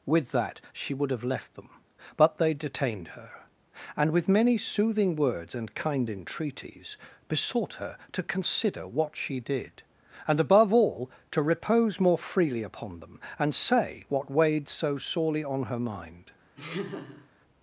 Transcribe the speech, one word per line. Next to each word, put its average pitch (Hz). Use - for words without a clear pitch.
With 151
that, 110
she -
would 135
have 117
left 123
them, -
but 156
they 160
detained 123
her, 113
and 156
with 170
many 226
soothing 208
words 110
and 117
kind 135
entreaties, -
besought -
her -
to 180
consider -
what 143
she 131
did, 117
and 151
above 190
all 185
to 160
repose 196
more 180
freely 135
upon 95
them, -
and 147
say 151
what 139
weighed 151
so 147
sorely 156
on 135
her 117
mind. 87